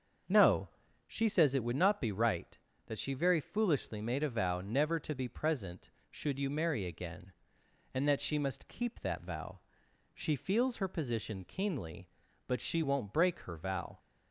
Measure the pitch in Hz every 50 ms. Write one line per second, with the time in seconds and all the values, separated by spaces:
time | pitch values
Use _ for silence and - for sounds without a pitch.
0 | _ _ _ _ _ - 185 214 185 120 92 85 92 - _ _ _ _ _ _
1 | _ _ - - 226 214 - - 160 139 131 131 110 120 120 143 175 202 208 -
2 | 143 110 95 95 113 113 92 85 - _ - _ _ _ _ _ _ - 113 -
3 | - - 135 131 165 180 180 165 - - - 208 220 190 151 131 - - 113 104
4 | 107 117 123 143 151 139 117 117 95 90 90 90 95 101 110 135 151 151 165 160
5 | - - 147 127 131 120 _ - - 160 160 123 110 87 87 - - - _ _
6 | _ _ - - - 151 135 135 139 135 143 151 165 170 147 113 95 90 85 -
7 | 90 85 82 87 92 98 - _ _ _ _ _ _ _ _ _ _ _ - 131
8 | 139 147 143 135 - - 151 147 143 139 - - - - - - 240 233 _ -
9 | - 92 85 87 - 87 82 78 - - - - _ _ _ _ _ _ _ _
10 | _ _ _ - - - 151 - - - 196 226 254 262 233 - 202 180 - 170
11 | 143 120 117 110 - - 104 95 92 - - - 196 208 175 120 87 80 85 87
12 | 90 _ _ _ _ _ _ _ _ - 123 120 - - - 170 156 135 139 139
13 | 107 101 - 147 180 185 175 - - - 85 78 80 95 95 90 85 - 98 -
14 | _ _ _ _ _ _